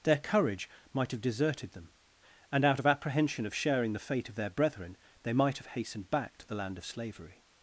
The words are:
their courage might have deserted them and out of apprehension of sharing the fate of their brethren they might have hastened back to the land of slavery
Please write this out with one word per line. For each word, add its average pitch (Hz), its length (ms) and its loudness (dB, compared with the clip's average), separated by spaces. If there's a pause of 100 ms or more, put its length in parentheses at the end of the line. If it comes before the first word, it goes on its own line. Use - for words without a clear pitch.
their 151 140 6
courage 143 500 2 (260)
might 131 180 0
have 117 100 -6
deserted 127 520 0
them 85 180 -18 (600)
and 139 140 4
out 139 160 4
of 139 80 2
apprehension 143 580 2
of 104 80 -4
sharing 127 380 0
the 104 80 -4
fate 131 300 -4
of 104 60 -16
their 104 160 -4
brethren 95 460 -2 (260)
they 117 100 -2
might 139 240 4
have - 100 -12
hastened 110 420 -6
back 131 280 -2
to - 100 -20
the 113 80 -8
land 95 220 -4
of 92 80 -12
slavery 104 580 -12 (200)